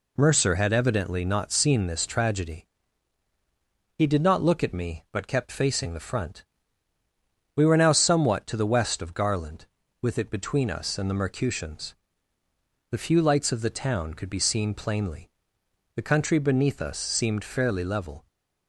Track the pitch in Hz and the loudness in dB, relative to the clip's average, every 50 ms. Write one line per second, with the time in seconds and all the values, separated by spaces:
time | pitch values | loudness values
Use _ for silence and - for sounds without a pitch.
0 | _ _ _ - 135 156 147 - - 101 85 85 104 104 110 120 123 131 107 104 | _ _ _ 4 4 4 4 4 4 2 2 2 2 2 2 2 2 2 2 2
1 | 92 - 90 90 90 92 101 104 - - - - - 151 139 113 95 87 82 80 | 0 0 -4 -2 -2 0 0 -2 -2 -2 -2 0 2 4 4 2 2 0 -2 -4
2 | - - - 120 117 113 107 95 87 80 82 85 _ _ _ _ _ _ _ _ | -6 -4 -2 0 0 0 0 -2 -6 -6 -8 -14 _ _ _ _ _ _ _ _
3 | _ _ _ _ _ _ _ _ _ _ _ _ _ _ _ _ _ _ _ - | _ _ _ _ _ _ _ _ _ _ _ _ _ _ _ _ _ _ _ 0
4 | 160 143 147 147 156 190 190 - - 165 170 - - - - 87 87 85 82 80 | 2 4 4 4 4 4 2 4 2 2 2 2 0 -2 -2 -4 -6 -6 -8 -10
5 | _ _ - 104 98 - - 127 - - - - 139 139 127 - 135 92 82 80 | _ _ -6 -6 -4 -2 -2 -2 -2 -4 -4 -2 0 0 0 -2 -4 -6 -8 -8
6 | - - - 120 87 80 - - _ _ _ _ _ _ _ _ _ _ _ _ | -8 -6 -6 -6 -6 -6 -10 -16 _ _ _ _ _ _ _ _ _ _ _ _
7 | _ _ _ _ _ _ _ _ _ _ _ 147 151 160 160 160 165 160 147 - | _ _ _ _ _ _ _ _ _ _ _ 2 4 6 6 6 6 6 6 4
8 | - - 175 165 151 123 98 - _ - - 110 107 104 120 120 110 - - - | 4 4 4 4 4 2 2 0 _ -6 -2 -2 0 2 2 2 2 0 -4 -6
9 | 90 82 85 - 101 104 101 87 80 76 80 - - _ _ _ _ _ _ _ | -8 -8 -4 -2 -2 0 0 -2 -4 -8 -14 -16 -20 _ _ _ _ _ _ _
10 | - 120 - 120 107 - - 101 - - - 143 131 107 78 - - - - - | -4 -2 -2 -2 -4 -4 -6 -8 -6 -2 -2 0 0 0 -4 -4 -6 -6 -6 -4
11 | 95 95 98 98 98 92 - - 131 123 - - 87 80 80 - - - - _ | -2 -2 0 0 -2 -4 -4 -4 -4 -4 -2 -4 -8 -10 -12 -14 -14 -16 -16 _
12 | _ _ _ _ _ _ _ _ _ _ _ _ _ _ _ _ _ _ - 110 | _ _ _ _ _ _ _ _ _ _ _ _ _ _ _ _ _ _ -8 -8
13 | - - 165 170 160 151 143 147 - - 135 117 113 113 - - - 135 123 92 | 0 2 2 4 4 4 2 2 2 -2 -4 -2 -2 -4 -4 -2 -4 -2 -2 -2
14 | 80 80 80 - 101 92 101 95 - - - 110 107 104 101 - - 113 107 107 | -4 -6 -8 -8 -8 -6 -4 -2 -2 0 0 0 -2 -2 -4 -4 -4 -4 -2 -2
15 | 104 92 76 78 - _ _ _ _ _ _ _ _ _ _ _ _ _ _ - | -2 -4 -6 -10 -16 _ _ _ _ _ _ _ _ _ _ _ _ _ _ -10
16 | - - 147 151 147 - 165 156 139 147 131 131 143 139 - - 80 73 69 - | 0 0 0 2 2 2 0 2 2 2 2 4 2 2 0 -2 -8 -8 -6 -8
17 | - - - - 120 113 107 104 - - - 131 127 123 104 90 90 90 104 107 | -8 -4 -2 -2 0 0 -2 -2 -6 -6 -4 -2 0 0 0 -2 -2 -2 -4 -4
18 | 90 73 71 73 _ _ _ _ _ _ _ _ _ | -4 -6 -14 -16 _ _ _ _ _ _ _ _ _